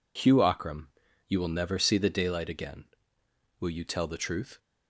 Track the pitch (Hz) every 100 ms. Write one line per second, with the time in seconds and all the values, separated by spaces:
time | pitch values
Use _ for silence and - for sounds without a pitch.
0 | _ - 131 135 90 - 82 76 - _
1 | _ _ _ 95 87 85 87 92 - 104
2 | 95 90 90 87 85 80 71 - - _
3 | _ _ _ _ _ _ 90 82 82 90
4 | 82 80 - 87 - - _ _